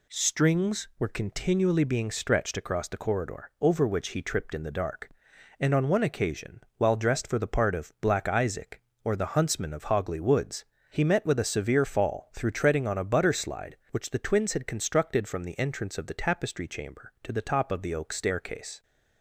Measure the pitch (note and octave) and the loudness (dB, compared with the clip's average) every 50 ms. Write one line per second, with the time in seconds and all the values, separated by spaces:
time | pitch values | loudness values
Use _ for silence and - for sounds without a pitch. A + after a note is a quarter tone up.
0 | _ _ - - - - - - D#3 D#3+ E3 F3 F#3 G3+ G#3+ - - - _ - | _ _ -6 -2 -2 -2 2 4 4 4 6 4 2 0 -2 -4 -8 -12 _ -4
1 | A#2+ A2 - - A2 G2 _ - - - F#3 F#3+ F#3+ F3+ E3+ E3 D3+ C3 B2+ A#2 | -4 -2 0 -4 -4 -2 _ -2 0 2 2 4 4 4 4 4 2 2 2 0
2 | A2+ A2 - - - - B2 D#2+ - - - G2+ - - F#2+ F2 F2 - - - | 0 -2 -4 -6 2 2 2 2 2 -2 -6 -6 -4 -2 -2 -2 -2 -4 -8 -4
3 | - A2 G#2 F#2+ E2 - - - - - _ _ C3+ D#3 F3 D#3+ D3 A2 G2 F2 | -2 0 0 0 -2 -6 -8 -12 -14 -18 _ _ 4 4 6 4 2 2 2 0
4 | - - - F#2+ - - - G2+ - - - D#2 D#2 D#2 D2 F#2 F2+ D2+ - - | -2 -2 -6 -6 -4 0 -2 -2 -2 -2 -6 -6 -6 -4 -4 -2 -4 -4 -4 -10
5 | - - - _ _ _ _ - - - - _ C#3 C#3 C#3 C3+ C3 C#3 F3 A3+ | -18 -20 -20 _ _ _ _ -20 -20 -20 -6 _ 0 2 4 4 4 4 2 2
6 | A#3 D#3 - - G#2+ E2+ D2 - - - - - - _ _ _ A2+ A2+ A2+ A2 | 2 0 0 0 -2 -2 -2 -6 -12 -16 -18 -18 -20 _ _ _ 2 2 4 4
7 | A2+ A#2 C3 - - - - A#2 A2 - - A#2 A#2 G#2 F2+ E2 D2+ - _ _ | 2 2 2 0 -2 -2 -2 -2 -2 0 2 2 2 2 2 -2 -6 -10 _ _
8 | - G#2+ G#2 F#2+ - - F#2 A2+ B2+ A#2 G2 - - _ - _ _ _ _ _ | 2 2 2 2 2 0 0 2 0 0 -2 -6 -10 _ -20 _ _ _ _ _
9 | _ A#2 G#2 F#2+ F#2+ - - D3+ E3 D#3+ - - F2+ D#2 D2+ D2+ - - A2 G#2 | _ -2 0 0 -2 0 2 2 2 2 0 -4 -4 -6 -6 -8 -2 0 0 0
10 | F#2+ - E2 D#2+ E2 A2+ C#3+ A2+ C2 - - - - _ _ _ _ _ - - | 2 -2 -6 -2 2 4 4 4 2 -2 -10 -14 -14 _ _ _ _ _ -2 0
11 | D3+ D#3 F#3 G#3+ - D#3+ C#3+ A#2+ A2+ - - A2 G2 A2+ B2+ C#3+ C#3 - - G#2+ | 2 4 4 2 4 2 2 2 0 0 0 0 2 4 4 2 2 2 2 2
12 | G2+ D#2 - - - _ - - - A2+ - - - D3 D3 D3 C3 A2 G2 F#2+ | 2 2 -2 -8 -14 _ -10 -2 -2 -2 0 4 2 4 4 4 0 0 -2 -2
13 | F#2 G2 A#2+ C#3+ E3+ F3+ C#3 - - - - G1+ G1+ - - _ _ _ - - | 0 2 2 4 4 4 2 0 -4 -6 -6 -8 -10 -12 -14 _ _ _ -6 -4
14 | - - - - - - G3+ G#3 A3 G3+ - - B2+ - B2 G#2+ - - - D#3+ | -4 -2 -6 -4 0 2 2 2 2 0 -4 -4 -4 -4 -6 -6 -6 0 0 0
15 | D#3+ - - B2 G2+ - - F#2 F2 F2+ - - B2+ C#3+ C#3 - G#2 G2 - - | 0 2 0 -2 0 0 -6 -6 -6 -6 -4 -2 -2 -2 -2 -4 -6 -6 -6 -8
16 | D#2+ - - - - E3+ F3 - - - - - E2+ D#2+ - - D2+ C2+ C#2 - | -6 -6 -6 -2 -2 -2 -2 -2 -4 -8 -6 -8 -8 -8 -8 -10 -10 -10 -12 -16
17 | - - _ _ - - A2 A2 - - C#3 C#3 C3 - F#2+ F2+ F#2+ F2 D#2+ D#2 | -20 -20 _ _ -10 -4 -4 -4 -2 0 -2 -2 0 0 -2 -4 -2 -4 -4 -4
18 | D#2+ _ - - - G2 F#2 F2+ _ - - - - - - - _ _ _ _ | -4 _ -8 -2 -2 0 0 -2 _ -8 -10 -10 -10 -14 -14 -16 _ _ _ _
19 | _ _ _ _ | _ _ _ _